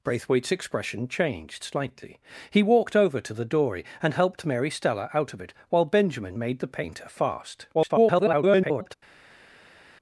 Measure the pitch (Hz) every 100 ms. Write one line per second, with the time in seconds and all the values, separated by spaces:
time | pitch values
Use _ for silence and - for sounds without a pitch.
0 | - 123 - 131 - 185 - 110 - -
1 | 123 - 165 90 78 - - 147 135 _
2 | - - - - - 202 208 233 - 214
3 | 196 131 - 110 117 156 139 90 - -
4 | 160 139 180 - 156 120 147 - 156 107
5 | 104 151 139 101 92 - _ 170 160 208
6 | 202 123 95 98 117 127 127 - 85 -
7 | - - 135 71 - - - 156 160 190
8 | 226 175 180 151 180 190 170 135 - -
9 | _ - - - - - - - - -